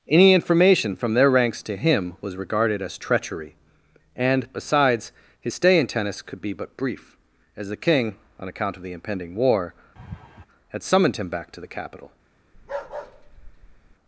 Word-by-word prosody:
Any 185 +6 +8
information 175 - +4
from 110 +5 -3
their 135 +4 +6
ranks 120 -4 +2
to 105 -2 -6
him 95 - 0
was 100 -3 -8
regarded 105 +2 -1
as - - -7
treachery; 75 -1 -3 0.6
and, 130 0 0
besides, 135 -7 +1 0.3
his - - -6
stay 180 0 +4
in 145 -8 +2
Tennis 105 -4 -4
could - - -14
be 105 - -6
but - - -12
brief, - - -7 0.4
as 100 -1 -9
the 105 - -7
King, 130 - +1 0.2
on 95 - -12
account 100 +1 -5
of 90 - -18
the 90 -1 -10
impending 90 0 -9
war, 105 -8 +1 0.9
had - - -10
summoned 190 -7 +3
him 100 -5 -6
back 85 -2 -8
to - - -15
the - - -14
capital. - - -13
110 Hz, 160 wpm, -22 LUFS, 95-135 Hz, 0.9 s, Any